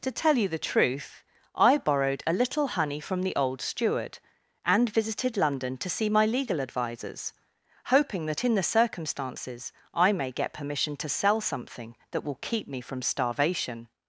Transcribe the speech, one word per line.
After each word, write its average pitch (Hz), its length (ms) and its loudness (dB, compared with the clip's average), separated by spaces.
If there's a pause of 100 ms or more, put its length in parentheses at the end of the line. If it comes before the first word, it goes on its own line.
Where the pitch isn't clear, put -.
To 262 100 -2
tell 294 280 4
you 208 100 4
the 156 100 -2
truth, 147 640 0 (300)
I 240 220 6
borrowed 139 500 2
a 160 60 2
little 247 360 0
honey 147 340 -2
from 185 200 -2
the 185 140 -2
old 131 240 0
steward, 143 580 -2 (460)
and 214 240 4
visited 220 480 -2
London 135 400 0
to 175 140 -6
see 220 180 -2
my 214 180 4
legal 220 360 0
advisers, 120 720 -6 (520)
hoping 247 380 2
that 156 180 -2
in 240 120 2
the 196 80 2
circumstances 147 1120 -2 (180)
I 185 220 2
may 139 180 -2
get - 220 -2
permission 143 440 -4
to 147 120 -6
sell 214 320 2
something 120 560 -8 (140)
that 160 120 -2
will 143 120 -4
keep - 300 -4
me 135 140 -6
from 127 220 -6
starvation. 123 880 -2 (180)